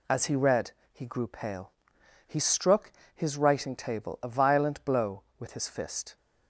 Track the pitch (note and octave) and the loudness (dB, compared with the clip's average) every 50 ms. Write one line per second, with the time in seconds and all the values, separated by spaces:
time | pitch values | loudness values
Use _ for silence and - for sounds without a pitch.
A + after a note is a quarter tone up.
0 | _ - C3+ C3 - - D3 C3 C3+ C#3 B2+ A#2 G2+ - _ _ _ _ _ - | _ -2 -2 -2 0 -2 0 2 4 4 4 4 2 -4 _ _ _ _ _ -14
1 | C3 A#2+ - B2+ A#2 A2 - - - A2 G2 F#2 F#2+ - _ _ _ _ _ _ | -12 -8 -4 -6 -6 -6 -6 -8 -8 -8 -8 -8 -10 -14 _ _ _ _ _ _
2 | _ _ _ _ _ _ - D3+ - - - - - F3+ G3 G#3+ - - _ _ | _ _ _ _ _ _ -6 -4 -2 -2 -2 2 4 4 4 4 2 -10 _ _
3 | - _ _ - E3+ D3+ C#3 D3 D3 C#3+ C#3+ C3 - C#3 B2+ - - C3 A#2 G#2+ | -20 _ _ -6 -6 -6 -2 2 4 4 4 4 -2 -8 -10 -8 -6 -6 -6 -4
4 | - - - - - B2 A2+ C3 C3+ C3+ C#3+ C#3+ C#3+ D3 C#3+ - _ C#3 C3 B2 | -6 -8 -10 -8 -10 -6 2 4 4 6 6 4 4 0 -2 -4 _ 0 0 0
5 | A2+ G2+ F#2+ F#2+ _ _ _ _ A#2+ - - A2+ - - - - E2+ - - - | 0 -2 -6 -10 _ _ _ _ -16 -14 -10 -10 -10 -8 -8 -8 -8 -8 -8 -12
6 | - - - _ _ _ _ _ _ | -12 -12 -18 _ _ _ _ _ _